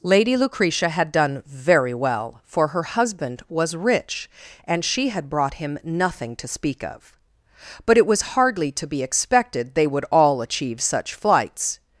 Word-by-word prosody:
Lady 205 +7 +4
Lucretia 195 -10 +1
had 165 -1 -1
done 145 -4 +1
very 140 -1 +2
well, 120 -3 -3
for 155 -2 0
her 170 +2 -3
husband 205 - -3
was 165 0 -2
rich 235 +9 -1 0.4
and 170 0 -1
she 260 +9 +1
had 170 - -7
brought 140 -2 -1
him 145 -2 -7
nothing 165 -8 -3
to 125 - -11
speak 140 +2 -5
of; - - -13 0.7
but 230 0 +7
it 225 - +6
was 215 -2 +1
hardly 255 - +2
to 160 +4 -5
be 145 -3 -4
expected 135 - +1
they 155 - +4
would 140 -1 -2
all 145 -5 +5
achieve 120 0 -5
such - - -1
flights. - - +1
160 Hz, 165 wpm, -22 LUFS, 140-185 Hz, 0.7 s, but